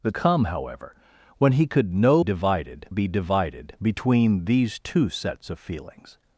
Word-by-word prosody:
The 110 - -1
come, 175 - +2
however, 85 -8 -8 0.4
when 140 -1 +5
he 160 +4 +3
could 130 -11 0
no 130 - +5
divided 95 - -2
be 100 +1 -2
divided 95 -3 -3
between 110 -3 +2
these 120 -2 +1
two - - 0
sets - - -7
of - - -9
feelings. - - -14
105 Hz, 150 wpm, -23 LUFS, 95-130 Hz, 0.4 s, when